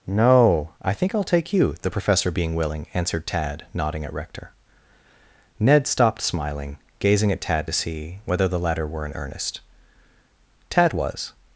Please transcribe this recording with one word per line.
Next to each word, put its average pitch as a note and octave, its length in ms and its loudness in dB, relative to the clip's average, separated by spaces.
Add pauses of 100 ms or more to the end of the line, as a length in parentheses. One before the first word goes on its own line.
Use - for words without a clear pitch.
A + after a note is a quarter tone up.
"No, G#2 640 4 (100)
I F#2+ 120 -2
think F#3 200 -2
I'll G#3 100 0
take - 300 0
you, A#2 300 2
the F2+ 80 -2
Professor F#2+ 420 0
being E2 240 -2
willing," D#2 380 -2
answered F2 340 -2
Tad D2 460 -4
nodding D#2 320 -4
at C2+ 80 -8
Rector. - 380 -10 (1080)
Ned C3+ 280 4
stopped - 340 0
smiling, D2 560 -6 (220)
gazing G2+ 340 2
at - 80 -6
Tad D#2 260 -2
to D#2+ 80 -6
see D#2+ 520 -6
whether F2+ 220 2
the F2 120 0
latter E2 280 -2
were D2+ 200 -6
in D2 80 -8
earnest. - 460 -8 (1080)
Tad E3+ 240 2
was. - 400 -4 (220)